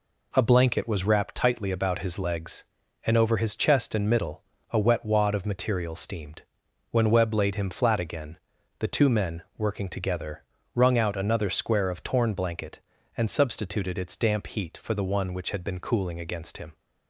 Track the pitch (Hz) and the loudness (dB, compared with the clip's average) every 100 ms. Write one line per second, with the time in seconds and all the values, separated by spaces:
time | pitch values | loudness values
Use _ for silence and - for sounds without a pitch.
0 | _ _ _ - 117 123 127 - 117 104 | _ _ _ 0 6 6 6 2 0 0
1 | 95 104 98 - 127 120 101 92 95 87 | 4 2 2 0 0 0 -4 -2 -2 -2
2 | 92 92 87 85 82 - - _ _ _ | -4 -2 -2 -4 -6 -12 -12 _ _ _
3 | - 113 113 110 107 - - 135 - 107 | 0 2 2 2 0 0 2 2 2 -2
4 | 104 117 80 76 _ _ _ 110 104 117 | 0 0 -2 -8 _ _ _ 0 2 2
5 | 107 107 104 104 98 98 - 95 85 80 | 2 2 2 0 -2 -4 -2 -2 -4 -6
6 | - 87 76 76 _ _ _ _ _ 113 | -6 -8 -10 -16 _ _ _ _ _ 2
7 | 110 117 113 107 101 98 98 - 120 104 | 4 4 4 2 0 0 -4 0 2 2
8 | 85 82 78 82 _ _ _ _ 110 - | -2 -6 -10 -14 _ _ _ _ -4 2
9 | 143 113 90 85 - - 107 - 92 - | 4 4 0 -4 -12 -4 -4 -2 -6 -4
10 | 95 87 80 76 _ _ _ 120 127 123 | -4 -4 -4 -10 _ _ _ 2 4 4
11 | 107 98 101 113 101 - - 107 95 87 | 2 0 0 0 0 -2 0 0 0 -4
12 | - 127 117 95 90 85 78 - _ _ | -2 0 0 0 -4 -4 -10 -14 _ _
13 | _ - 104 - 139 - 101 107 92 90 | _ -4 0 2 0 0 -4 -2 -2 -4
14 | 92 - 110 104 - - 87 - - 104 | -4 0 0 0 -4 -6 -6 -10 -4 -2
15 | 95 98 92 90 - 95 90 90 - 110 | 0 0 -2 -4 -4 -4 -4 -6 -2 -2
16 | 92 85 82 87 82 - 80 - _ _ | -2 -6 -6 -6 -8 -10 -12 -16 _ _